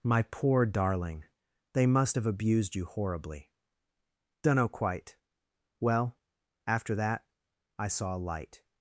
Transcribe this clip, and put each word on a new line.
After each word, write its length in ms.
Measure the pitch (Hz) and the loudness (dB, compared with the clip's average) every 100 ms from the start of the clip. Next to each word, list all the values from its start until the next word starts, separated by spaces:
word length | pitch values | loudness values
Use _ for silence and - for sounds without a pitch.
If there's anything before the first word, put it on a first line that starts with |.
"My 200 | 120 117 | 2 0
poor 420 | 107 - 139 131 | 0 -2 2 2
darling! 600 | 117 101 95 92 87 80 - _ _ _ _ | 2 2 0 0 -4 -8 -16 _ _ _ _
They 120 | 135 | 2
must 320 | 127 131 135 | 4 4 2
have 100 | 127 | 0
abused 520 | 110 98 110 113 98 | -2 0 2 2 2
you 100 | 98 | -4
horribly." 640 | 85 - 101 87 78 73 - _ _ _ _ _ _ _ _ _ | -6 -4 -4 -4 -8 -12 -16 _ _ _ _ _ _ _ _ _
"Dunno 240 | 156 135 117 | 2 2 2
quite. 500 | - 101 92 - _ _ _ _ _ _ _ | 0 -4 -4 -12 _ _ _ _ _ _ _
Well, 400 | 117 117 123 - _ _ _ _ - | 0 2 0 -8 _ _ _ _ -2
after 260 | 113 - | -2 -2
that, 340 | 104 107 117 _ _ _ _ _ - | -2 -2 -4 _ _ _ _ _ -8
I 80 | 104 | -6
saw 280 | - 95 | -4 -4
a 60 | 92 | -4
light." 400 | 90 80 - - _ _ | -4 -6 -10 -20 _ _